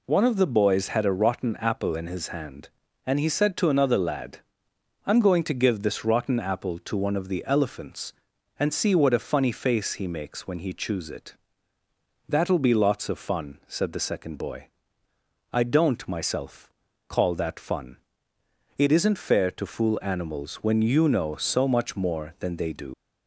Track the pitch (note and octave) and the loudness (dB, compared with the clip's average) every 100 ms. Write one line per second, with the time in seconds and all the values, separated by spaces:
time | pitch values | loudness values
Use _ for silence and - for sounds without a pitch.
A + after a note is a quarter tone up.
0 | - D#3+ A#3+ G#3 F3 A2+ G2+ F#2+ - A2+ | 0 2 2 2 2 4 4 4 0 0
1 | G#2 F#2+ A2 A#2+ A#2+ - A2+ A2 F#2+ D#2+ | 0 2 2 2 -4 -2 -2 -2 -2 -2
2 | E2+ F2+ - F2 D#2 C#2 - _ _ _ | -4 -8 -6 -8 -10 -12 -18 _ _ _
3 | - C#3+ D#3 - G#3 F3+ E3+ C#3 C#3 A2+ | -4 -2 -2 2 0 2 2 4 4 2
4 | E2+ C#2+ B1 - _ _ _ _ _ _ | 0 -4 -10 -16 _ _ _ _ _ _
5 | - A#3 G3+ F3+ E3 C3 B2+ G#2+ G#2 - | 2 4 6 4 0 2 2 4 -2 0
6 | A2+ A2+ - A#2+ F#2+ F#2+ F#2+ E2+ - G2+ | 0 0 2 -2 -2 -4 -4 -6 -4 -2
7 | G2+ G2+ F#2+ F#2 - C#3+ C3+ - D2 - | -2 -2 -4 -6 0 0 0 -4 -14 -12
8 | - _ _ _ _ _ D3 - G#3 F3+ | -14 _ _ _ _ _ -4 0 2 4
9 | C#3 A#2+ - C#3+ C3 G#2 C3 A#2 - - | 4 2 0 0 0 0 0 0 -2 -6
10 | F#2 E2 D2 - - F2+ F#2+ E2 - G2+ | -6 -6 -8 -12 -10 -6 -8 -8 -4 -4
11 | D#2 B1+ - _ _ _ _ _ _ _ | -6 -14 -16 _ _ _ _ _ _ _
12 | _ _ - D3 E3+ F3 C3 A2 G#2 G#2 | _ _ -4 -2 2 2 4 4 4 2
13 | - F2+ - F2+ D2 C#2 _ - F#2 E2 | -2 -6 -2 -4 -4 -14 _ -4 -4 -4
14 | - E2 E2 D2 D2+ B1+ - _ _ _ | -6 -6 -8 -8 -8 -8 -14 _ _ _
15 | _ _ _ _ _ A#2 A#2+ C#3 E3 A#2+ | _ _ _ _ _ -2 2 4 2 0
16 | - E2+ - E2 C#2 - - _ _ _ | -4 -6 -4 -4 -6 -16 -20 _ _ _
17 | _ - F#2+ E2+ E2 - - E2+ B1+ - | _ 0 2 0 -4 -6 -6 -6 -6 -18
18 | _ _ _ _ _ _ _ - C#3+ D#3+ | _ _ _ _ _ _ _ 0 2 4
19 | G3+ G3+ - A2 F#2 - F#2+ - A2+ G#2+ | 2 -2 2 2 2 -2 -8 -2 0 0
20 | G2+ F2+ E2 D2+ D2 - A2 A2 A2 C#3+ | -2 -4 -2 -6 -8 -4 0 2 4 4
21 | D#3+ A2 D#2 D#2 - B2+ C3+ A#2+ - G2 | 4 2 0 -4 -2 0 2 2 0 -2
22 | F#2 D#2+ D#2 - F2+ E2+ E2 D2+ C#2 C2 | -2 -2 -6 -6 -6 -2 -4 -4 -10 -14
23 | _ _ | _ _